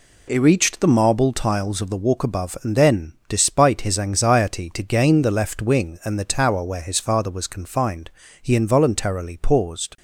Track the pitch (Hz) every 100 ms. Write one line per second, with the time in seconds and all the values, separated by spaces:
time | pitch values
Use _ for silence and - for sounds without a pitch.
0 | _ _ - 127 139 185 - - 180 113
1 | 110 113 131 120 117 104 98 101 98 101
2 | 107 123 117 95 90 - 117 107 147 104
3 | 80 _ _ 104 - - 143 110 107 98
4 | 101 95 113 123 101 - 85 - 98 113
5 | 139 156 127 104 104 - 110 135 85 82
6 | 107 104 98 - 131 95 87 92 85 -
7 | - 110 98 92 - - 90 - 123 85
8 | 82 _ - - - 120 110 131 151 104
9 | 104 92 87 85 - 143 87 82 - -